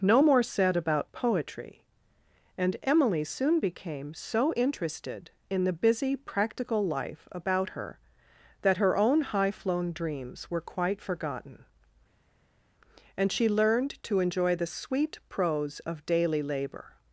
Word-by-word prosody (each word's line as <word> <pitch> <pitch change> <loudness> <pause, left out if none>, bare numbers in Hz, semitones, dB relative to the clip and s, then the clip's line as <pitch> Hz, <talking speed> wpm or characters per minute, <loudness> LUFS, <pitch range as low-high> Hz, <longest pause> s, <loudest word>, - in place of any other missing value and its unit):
No 225 +8 +7
more 280 -5 +7
said 185 -6 +2
about 155 -3 0
poetry; 215 - -3 0.7
and 185 0 0
Emily 265 - +4
soon 270 - +1
became 155 - -5
so 235 - 0
interested 180 - -3 0.2
in 185 -1 +1
the 185 - +1
busy, 230 - +2
practical 220 -3 -1
life 155 -2 -5
about 185 +1 -1
her - - -9 0.6
that 190 -2 +4
her 195 -3 +4
own 245 +10 +5
high 200 -8 +1
flown 175 -3 -2
dreams 150 -7 -6
were 170 -1 -2
quite 180 +4 -2
forgotten, 155 -8 -6 1.5
and 195 0 +2
she 230 -2 +3
learned 220 +6 +2
to 200 -4 0
enjoy 180 0 +2
the 170 -1 -2
sweet 285 - -2
prose 150 -5 -1
of 160 -2 -8
daily 170 -3 +2
labor. 140 -1 -6
185 Hz, 135 wpm, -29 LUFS, 165-225 Hz, 1.5 s, No